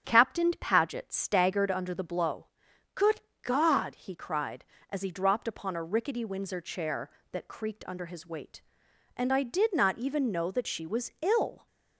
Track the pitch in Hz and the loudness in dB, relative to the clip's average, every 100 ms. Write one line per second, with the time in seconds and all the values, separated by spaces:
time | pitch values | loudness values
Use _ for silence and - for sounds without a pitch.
0 | - 233 254 - 339 330 - 185 165 131 | 6 6 6 4 0 0 2 4 4 -4
1 | - - - 190 180 196 196 185 180 170 | -8 -10 0 4 4 2 0 -2 -4 -6
2 | 170 175 165 104 - _ _ _ _ - | -4 0 0 -2 -12 _ _ _ _ 2
3 | 415 - _ _ - 254 330 285 160 - | 2 2 _ _ -2 2 4 2 0 -10
4 | - 175 - 156 131 123 _ - _ 190 | -12 -10 -4 -2 -2 -8 _ -20 _ -4
5 | 190 170 190 214 - - 196 175 165 214 | -4 0 2 2 -2 -6 -6 -4 -2 -2
6 | 233 240 220 190 196 180 - - 156 131 | -2 -6 -4 -4 -4 -6 -6 -4 -2 -4
7 | - _ _ 180 - - 220 208 - 180 | -6 _ _ -10 -8 -8 -6 -6 -10 -8
8 | 170 175 170 160 - - _ _ _ _ | -8 -10 -8 -8 -8 -18 _ _ _ _
9 | _ - 254 262 254 349 440 349 190 185 | _ -4 0 0 0 2 2 4 2 2
10 | 254 294 262 175 170 196 - - 160 226 | -2 0 0 0 0 -2 -4 -8 -4 -4
11 | - _ 381 453 120 - _ _ _ | -4 _ 2 2 0 -6 _ _ _